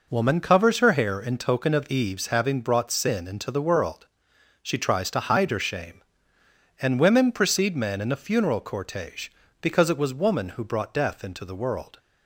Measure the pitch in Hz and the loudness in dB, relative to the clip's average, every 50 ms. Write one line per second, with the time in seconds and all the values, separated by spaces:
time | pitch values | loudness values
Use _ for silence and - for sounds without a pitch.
0 | _ _ 127 117 113 127 151 175 - - 180 185 214 233 220 - 247 233 147 135 | _ _ -2 0 2 2 2 0 4 6 6 6 6 4 4 4 4 4 4 4
1 | 117 104 98 98 107 120 127 120 - - 127 120 - 156 151 147 143 - 139 131 | 0 0 -2 -4 -2 -4 -4 -2 0 0 0 2 2 0 0 0 0 -2 -2 -2
2 | 120 98 95 95 - - 120 117 120 139 139 131 117 127 120 120 120 - - - | 0 -2 -4 -6 -4 0 0 0 0 0 -2 -2 0 0 0 0 0 -2 -6 -2
3 | - - 120 92 85 90 98 104 - - 120 143 147 165 175 160 107 82 76 _ | 0 -2 -2 -2 -6 -8 -10 -8 -8 -4 -4 -2 0 2 2 2 0 -2 -4 _
4 | - _ _ _ _ _ _ _ _ _ _ _ _ - - 117 - - 110 92 | -20 _ _ _ _ _ _ _ _ _ _ _ _ -6 -6 -2 0 0 0 0
5 | 95 - - 123 - - 113 190 196 175 117 95 - - - 90 85 85 - - | 0 -2 -4 -4 0 2 2 2 2 0 -2 -4 -4 -4 -6 -8 -12 -14 -18 -20
6 | _ _ _ _ _ _ _ _ _ _ _ _ _ _ _ _ - 131 127 123 | _ _ _ _ _ _ _ _ _ _ _ _ _ _ _ _ -2 0 2 4
7 | 151 190 226 254 254 254 233 - 202 - - - 190 208 175 143 113 101 98 98 | 4 6 6 6 4 4 2 2 0 2 2 0 0 0 0 -2 -2 -2 -2 -2
8 | 107 117 135 - - - 208 233 220 170 117 95 - - - 101 92 - - 101 | -2 -2 -4 -4 -4 -2 0 0 2 2 0 -2 -4 -6 -6 -6 -6 -6 -8 -10
9 | 85 78 - - - - _ _ _ _ _ _ - 165 - - 170 160 165 135 | -10 -10 -10 -12 -14 -14 _ _ _ _ _ _ -4 0 4 4 4 4 2 0
10 | 147 135 127 139 180 226 196 123 95 90 - - 110 98 120 110 101 - _ 143 | 0 -2 -2 0 0 0 0 0 -4 -6 -8 -10 -6 -4 -4 -4 -4 -4 _ -2
11 | 143 107 - - - 98 90 - 101 90 92 92 120 131 110 87 - - - _ | -2 -2 -4 -6 -12 -12 -10 -12 -12 -12 -8 -6 -4 -4 -4 -6 -8 -12 -20 _
12 | _ _ _ _ _ | _ _ _ _ _